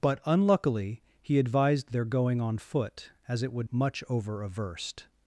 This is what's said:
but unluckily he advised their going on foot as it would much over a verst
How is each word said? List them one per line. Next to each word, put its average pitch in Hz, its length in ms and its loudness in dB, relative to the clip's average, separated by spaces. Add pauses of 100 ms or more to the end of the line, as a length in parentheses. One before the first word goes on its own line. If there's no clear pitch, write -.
but 139 240 2
unluckily 151 760 2 (180)
he 143 180 2
advised 139 520 2
their 120 140 0
going 123 360 2
on 113 160 -2
foot - 540 -6 (160)
as 120 160 -2
it 127 100 -4
would 117 160 -4
much 131 380 -2
over 107 340 -2
a 104 60 -6
verst 92 600 -8 (200)